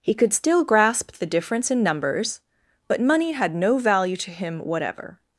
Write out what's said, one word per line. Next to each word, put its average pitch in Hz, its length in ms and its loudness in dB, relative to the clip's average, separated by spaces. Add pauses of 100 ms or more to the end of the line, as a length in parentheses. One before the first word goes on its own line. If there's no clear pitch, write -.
He - 120 0
could 220 200 2
still 339 300 2
grasp 220 500 2
the - 120 -6
difference 170 440 -2
in 247 140 2
numbers, 151 560 -2 (480)
but 196 140 0
money 320 320 2
had 190 200 -2
no 196 240 2
value 190 380 0
to - 160 -10
him 165 280 -8
whatever. 160 600 -6 (200)